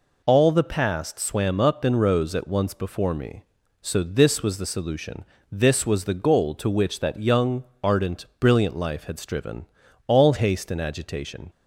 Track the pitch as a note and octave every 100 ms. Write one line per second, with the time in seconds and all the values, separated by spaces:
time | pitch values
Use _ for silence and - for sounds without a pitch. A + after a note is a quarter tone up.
0 | _ _ - C3+ D#3+ D#3+ - - A#2+ E2
1 | - - - G#2+ G2 F#2 C3+ - C3 A#2+
2 | G2+ F2+ D#2+ F#2 - G2 F#2+ - F#2+ -
3 | F#2+ D#2+ A#1 - _ _ _ _ - G2+
4 | F2 G2+ D3 - A2 F#2+ F#2 - E2 D#2+
5 | - - - _ _ G2+ B2 C3 - G2+
6 | F#2+ F#2 D3+ D3 D2+ D2+ A2+ G2+ G2 -
7 | E2 G2+ A2 A#2+ B2 B2 - _ G2 G2+
8 | F#2 F2+ - _ B2 A#2+ G2+ D2 E2+ D2
9 | - D#2+ - D#2+ G#1+ A1+ - _ _ _
10 | - B2 D3 C3 G#2+ F#2 - E2+ D#2 D#2
11 | D#2+ D2 C#2+ - F2 _